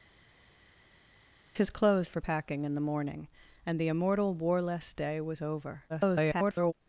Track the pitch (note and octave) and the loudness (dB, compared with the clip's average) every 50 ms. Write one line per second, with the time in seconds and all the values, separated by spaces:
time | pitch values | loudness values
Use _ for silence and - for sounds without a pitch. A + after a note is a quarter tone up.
0 | _ - - - - - _ - - - - - - - - - - - - - | _ -20 -20 -20 -20 -20 _ -20 -20 -20 -20 -20 -20 -20 -20 -20 -20 -20 -20 -20
1 | _ - - - - - - - _ - - - G3+ - - - G#3+ G#3 G3+ F#3 | _ -20 -20 -20 -20 -20 -20 -20 _ -10 0 0 0 0 2 2 4 4 4 4
2 | F3 - - E3 - - D#3+ D#3 D3+ - D3+ C#3 D3 D3 C#3+ D3 D3 D3 D3 D3 | 0 -2 -6 -8 -4 -2 -2 -2 -2 -4 -6 -4 -2 -2 -2 -2 -2 -2 -2 -2
3 | D3 C#3+ C#3+ D3+ D#3 - - - - - - - - F3 E3 D#3+ E3 D#3+ D#3 E3 | -4 -4 -6 -10 -14 -16 -20 -20 -20 -20 -20 -10 -6 -4 -2 0 0 0 0 2
4 | F3 F#3+ G3+ G#3 G3+ G3 F#3 D#3+ D#3+ E3+ F3 F3+ F3 F3 F3 E3+ - - - - | 2 2 2 2 2 0 0 0 0 2 2 2 0 -2 -4 -6 -6 -10 -6 -4
5 | D3+ D3 D#3 D#3 D#3 D#3+ D#3+ D3+ D#3 D3+ D#3 D3+ C#3+ C#3 - C#3+ - _ D#3+ D#3 | -4 -4 -4 -4 -4 -4 -6 -4 -4 -4 -4 -4 -6 -10 -12 -12 -10 _ -2 0
6 | G3+ G3 F#3 D#3+ D#3 D#3 - - G3 G#3 - F3+ F3 E3+ E3 _ _ | 2 2 4 4 4 4 4 4 2 2 2 2 2 2 0 _ _